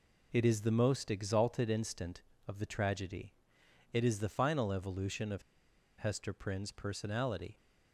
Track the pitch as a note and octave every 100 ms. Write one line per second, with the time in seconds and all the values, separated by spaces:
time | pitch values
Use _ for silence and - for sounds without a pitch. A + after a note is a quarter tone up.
0 | _ _ _ A#2+ A#2 G#2+ A2 A2+ B2 C3+
1 | - G2+ G2+ A2 A#2+ - A2+ A2 A2 -
2 | F2 - - _ - G2 G#2 - G2+ G2
3 | F#2 F2+ G2+ _ _ _ _ - _ A#2
4 | A#2+ G#2 G#2+ - C3+ D#3 G#2 G2 F#2+ F#2
5 | G2 - G#2+ G2 - _ _ _ _ -
6 | G#2+ - - - - F#2+ G2+ - G2+ G2
7 | G2+ G#2+ C3 G2+ F#2+ - _ _ _